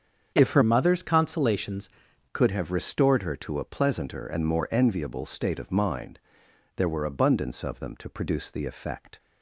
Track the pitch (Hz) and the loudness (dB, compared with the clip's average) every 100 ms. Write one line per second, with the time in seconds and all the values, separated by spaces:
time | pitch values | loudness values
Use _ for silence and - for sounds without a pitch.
0 | _ _ _ - 131 147 117 117 160 180 | _ _ _ 4 6 6 6 4 4 0
1 | - 165 160 - 127 104 - 98 - _ | 2 2 2 0 0 0 -4 -8 -8 _
2 | _ _ _ - 120 98 85 90 - - | _ _ _ 0 2 2 -2 -2 -2 2
3 | 139 131 90 71 - 73 65 - 139 - | 2 2 0 -6 -4 -6 -6 -2 -2 0
4 | 69 69 57 82 80 80 - 120 127 92 | -6 -6 -6 -2 0 0 0 2 2 0
5 | 71 64 76 - 107 73 62 95 101 65 | -6 -6 -8 -4 -4 -4 -2 0 0 -2
6 | 53 - _ _ _ _ _ - 90 78 | -8 -18 _ _ _ _ _ -2 -2 0
7 | 76 71 139 110 67 - 71 62 64 57 | -4 2 2 2 0 -4 -6 -6 -10 -10
8 | - - 87 76 - 78 69 - 82 60 | -12 -6 -2 -2 -4 -6 -8 -8 -10 -10
9 | - - _ _ | -12 -20 _ _